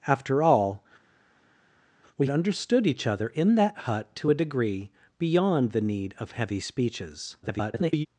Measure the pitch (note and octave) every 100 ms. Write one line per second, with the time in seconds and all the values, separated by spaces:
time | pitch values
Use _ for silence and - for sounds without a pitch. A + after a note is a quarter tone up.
0 | - C3+ - C3+ D#3+ B2 G2 G2+ _ _
1 | _ _ _ _ _ _ _ _ _ _
2 | _ - C#3 D3 F3+ - - B3 G#3 B2+
3 | A#2+ G2+ A2 D#3 F#3 A3+ G#3 - - A2
4 | - - D3+ D3 D#3+ C3+ A2 G2 G2+ _
5 | _ _ E3+ E3+ G3 D#3+ A#2+ A2+ G#2+ G2+
6 | G2 - - - A2 G2+ - - A#2+ -
7 | E2+ D2+ - - - - G#2+ - E3+ D3+
8 | D3+